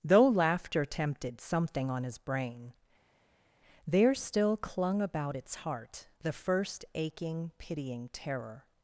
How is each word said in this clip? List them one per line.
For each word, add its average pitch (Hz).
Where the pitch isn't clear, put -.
Though 202
laughter 170
tempted 139
something 160
on 127
his 123
brain, 123
there 214
still 214
clung 190
about 147
its -
heart 123
the -
first -
aching, 160
pitying 127
terror. 123